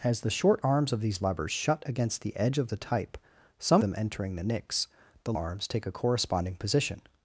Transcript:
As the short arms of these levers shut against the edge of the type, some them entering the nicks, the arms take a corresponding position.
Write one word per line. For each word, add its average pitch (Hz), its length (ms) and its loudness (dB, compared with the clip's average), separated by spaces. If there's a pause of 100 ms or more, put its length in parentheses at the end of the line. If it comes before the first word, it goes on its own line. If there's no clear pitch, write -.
As 120 180 2
the 117 80 0
short 190 340 4
arms 139 280 2
of 110 100 0
these 104 200 0
levers 92 300 0
shut - 360 -2
against 117 340 -2
the - 140 -6
edge 127 220 2
of 131 140 0
the 104 80 -4
type, - 400 -2 (420)
some 170 240 4
them 104 180 2
entering 101 380 -4
the 87 80 -4
nicks, - 440 -4 (380)
the 117 100 -2
arms 85 320 -4
take 107 200 -2
a 95 40 -2
corresponding 92 640 0
position. - 460 0 (240)